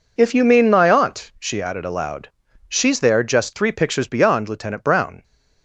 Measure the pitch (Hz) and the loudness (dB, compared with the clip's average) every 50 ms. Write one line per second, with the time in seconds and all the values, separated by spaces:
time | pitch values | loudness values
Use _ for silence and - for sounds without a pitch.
0 | _ _ _ - 233 226 - 254 247 240 240 240 233 220 208 190 175 170 202 277 | _ _ _ 0 0 2 2 2 4 4 4 4 6 4 4 4 4 4 4 2
1 | 269 - - - - - _ - - - - 104 90 90 92 95 85 90 90 87 | 2 -2 -6 -12 -20 -20 _ -14 -10 -8 -6 -6 -6 -6 -8 -8 -8 -6 -6 -6
2 | 80 73 73 71 - _ _ _ _ _ _ - - _ - - - 262 285 - | -6 -6 -8 -12 -16 _ _ _ _ _ _ -20 -16 _ -6 -2 -2 -2 -2 0
3 | - 120 110 113 120 113 131 120 113 - _ - 202 226 214 - 165 - - 139 | 2 2 2 2 0 0 0 -2 -2 -2 _ -4 -4 -4 -2 -2 -4 -4 -2 -6
4 | 123 - - 117 170 220 - 117 107 104 107 - - 104 104 98 _ 139 170 180 | -6 -4 0 0 2 2 2 -2 -4 -8 -10 -10 -10 -10 -10 -6 _ -2 0 0
5 | 107 - 90 90 _ _ _ _ _ _ _ _ | -2 -6 -12 -20 _ _ _ _ _ _ _ _